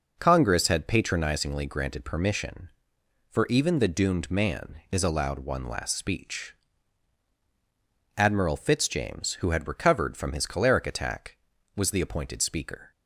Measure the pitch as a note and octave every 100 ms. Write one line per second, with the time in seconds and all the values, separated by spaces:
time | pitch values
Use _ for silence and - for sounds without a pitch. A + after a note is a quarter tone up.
0 | _ _ E3+ F3 A2+ F2 - E2 - A2+
1 | - F2 D2+ D2 D2 C#2+ C#2+ D2 C2+ C#2
2 | - D#2+ F#2+ G2+ - - F2+ _ _ _
3 | _ _ _ - A2 B2 D#3 E3 G#2 D#2+
4 | G2 F2+ D#2 F#2+ G#2 C#2+ - - _ F#2+
5 | F#2 D#2 C#2 C2+ C2+ C2+ A#1+ A#1 - -
6 | - F#2 - - - _ _ _ _ _
7 | _ _ _ _ _ _ _ _ _ _
8 | _ - G#2 G2+ F2 C#2+ - D3+ - -
9 | A1+ - - - F2+ D#2+ D2+ - E3+ C3
10 | C2+ - C#2+ C#2+ - F2 B2 G#2+ - -
11 | C2 - - _ _ _ _ - G2 G2
12 | D#2 E2 C#2 - - D#2+ C#2 - - _